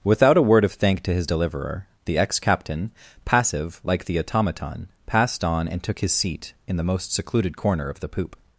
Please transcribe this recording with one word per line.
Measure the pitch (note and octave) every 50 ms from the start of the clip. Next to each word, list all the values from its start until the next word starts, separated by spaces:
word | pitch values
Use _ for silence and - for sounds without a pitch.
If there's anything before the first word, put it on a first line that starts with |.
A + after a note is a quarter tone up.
| _
Without | G2+ G#2+ - C3 C3 D#3+
a | F3+
word | C#3+ G#2+ A2+ A2 G2+
of | F#2+ -
thank | _ - G2 F#2+ F2+ -
to | F#2+ F2
his | F2+ E2+
deliverer, | - E2+ D#2+ E2+ D#2+ D2 C#2+ C#2 C#2+ - G2 - _ _ _ _
the | - E2
ex | D2+ F#2 G3 - -
captain, | - - F#2+ - - - D2+ D#2 F#2 A2 _ _ - - _ - _
passive, | - - A#2+ A#2+ - - D2 D#2 E2+ - - -
like | - F#2 F2+ -
the | - F2
automaton, | E2 D#2 - - A2 G#2+ F2 - - - C#2+ D2+ - F2 - _ _ _
passed | - - A2 A#2 - - - -
on | E2+ E2 D#2+ E2+
and | E2+ E2+ F2+
took | - - G#2 -
his | - F#2 -
seat | - - F#2+ D2+ - - - _ _ _
in | - F#2 E2+
the | E2
most | F2+ F#2 F2+ - -
secluded | - - - - - A#2 G2 F2+ D2+
corner | - - G#2 F#2+ D#2 C#2 C#2
of | C#2+ -
the | - -
poop. | - G2 F2+ - - _ _ _ _